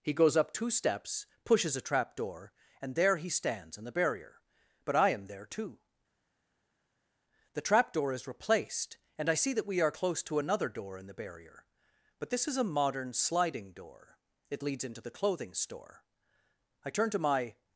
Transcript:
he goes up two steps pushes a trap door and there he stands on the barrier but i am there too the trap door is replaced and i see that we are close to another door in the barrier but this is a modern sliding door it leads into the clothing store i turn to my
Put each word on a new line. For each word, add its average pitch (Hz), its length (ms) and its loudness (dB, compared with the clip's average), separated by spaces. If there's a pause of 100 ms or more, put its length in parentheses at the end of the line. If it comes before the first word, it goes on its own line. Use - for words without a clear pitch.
he 147 120 -2
goes 156 220 6
up 156 180 4
two 233 180 -4
steps - 560 -2 (180)
pushes 175 320 4
a 131 60 -4
trap - 340 0
door 98 360 -6 (300)
and 131 140 -6
there 185 220 4
he 170 120 -6
stands 101 480 -4
on 107 60 -12
the 117 80 -8
barrier 120 440 -2 (500)
but 139 100 0
i 180 140 6
am 98 180 -4
there 98 180 -12
too 185 320 -8 (1800)
the - 60 -2
trap 233 320 4
door 143 200 0
is 127 140 -6
replaced - 720 -2 (180)
and 147 120 0
i 160 60 2
see 262 200 0
that 196 120 0
we 190 140 0
are 151 120 4
close 175 320 -2
to 151 160 0
another 156 320 0
door 98 280 -8
in 95 100 -12
the 98 80 -14
barrier 85 500 -12 (560)
but - 80 -6
this 247 180 0
is 269 100 -2
a 262 60 2
modern 139 500 0
sliding 143 600 0
door 80 440 -18 (320)
it 139 140 -6
leads 139 220 -2
into 113 160 -10
the 120 100 -10
clothing 151 420 -2
store - 520 -8 (800)
i 143 60 -6
turn 214 200 0
to 202 80 -2
my 135 380 0 (180)